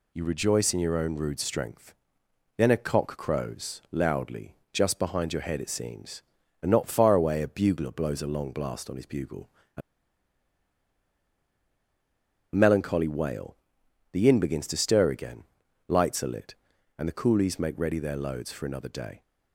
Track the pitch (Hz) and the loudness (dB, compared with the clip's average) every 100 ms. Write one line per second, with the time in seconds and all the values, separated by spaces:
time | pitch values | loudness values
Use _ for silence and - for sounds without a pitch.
0 | _ 85 82 78 104 107 104 90 85 82 | _ -6 -2 0 4 4 2 0 0 0
1 | 82 78 76 71 - - 60 - - _ | 0 -2 -4 -4 -6 -4 -6 -10 -20 _
2 | _ _ _ _ _ - 117 117 - 107 | _ _ _ _ _ 2 4 4 2 0
3 | - - - 73 58 55 - - _ 80 | 0 -8 -2 -2 -2 -10 -12 -14 _ 0
4 | 85 71 62 57 50 _ _ - 98 - | 0 0 -4 -12 -14 _ _ 0 0 0
5 | 92 92 85 82 78 76 - - 58 53 | -2 -2 -2 -4 -4 -6 -6 -8 -10 -12
6 | - - _ _ _ _ 82 113 - - | -16 -18 _ _ _ _ 4 4 4 4
7 | 110 98 80 78 73 - 101 82 67 - | 6 6 4 0 -4 2 2 2 -4 -4
8 | 78 73 73 73 69 64 69 60 - 65 | -4 -4 -4 -4 -6 -6 -8 -8 -10 -12
9 | 65 71 67 50 - _ _ - - _ | -8 -8 -8 -12 -16 _ _ -18 -18 _
10 | _ _ _ _ _ _ _ _ _ _ | _ _ _ _ _ _ _ _ _ _
11 | _ _ _ _ _ _ _ _ _ _ | _ _ _ _ _ _ _ _ _ _
12 | _ _ _ _ _ 95 104 101 - 85 | _ _ _ _ _ 4 6 6 2 0
13 | 80 73 73 55 50 _ _ _ _ _ | 0 -2 -4 -4 -10 _ _ _ _ _
14 | _ 90 120 123 82 78 - 78 - 107 | _ 2 4 6 2 -2 -4 -4 2 4
15 | 85 65 62 60 - _ _ _ - 90 | 4 0 -8 -12 -20 _ _ _ 0 2
16 | 87 - 64 57 - - _ _ _ - | 2 0 -4 -6 -10 -20 _ _ _ -6
17 | 80 - 123 107 95 - 82 73 80 80 | -6 0 2 4 2 0 -4 -2 -4 -2
18 | 73 71 69 64 60 - 71 67 65 69 | -4 -4 -4 -6 -10 -8 -8 -6 -10 -10
19 | 55 50 _ _ _ | -10 -14 _ _ _